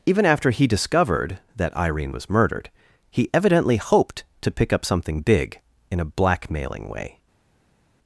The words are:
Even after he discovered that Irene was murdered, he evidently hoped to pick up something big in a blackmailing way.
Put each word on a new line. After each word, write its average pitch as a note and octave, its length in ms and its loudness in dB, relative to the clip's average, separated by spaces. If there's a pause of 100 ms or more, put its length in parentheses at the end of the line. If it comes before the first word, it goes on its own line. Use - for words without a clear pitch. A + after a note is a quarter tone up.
Even G3 200 2
after D3+ 240 2
he C#3 160 2
discovered G2 720 0 (180)
that F2+ 220 -4
Irene D2+ 340 -2
was - 180 -12
murdered, G#2+ 400 0 (400)
he - 240 -2
evidently E3+ 440 4
hoped - 460 0 (180)
to - 80 -2
pick - 240 0
up F#2+ 120 -2
something E2+ 360 -2
big D2+ 380 0 (320)
in F2+ 80 -2
a E2 60 -2
blackmailing D2 840 -2
way. - 320 -12 (840)